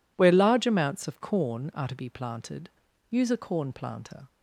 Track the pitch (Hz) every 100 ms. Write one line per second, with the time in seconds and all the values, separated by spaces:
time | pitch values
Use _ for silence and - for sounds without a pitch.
0 | _ - 180 180 202 247 240 202 143 -
1 | - - - 202 135 117 143 - 131 131
2 | 127 - 123 117 - 143 170 _ _ _
3 | _ 240 247 240 - 170 139 - 123 113
4 | 110 - 135 _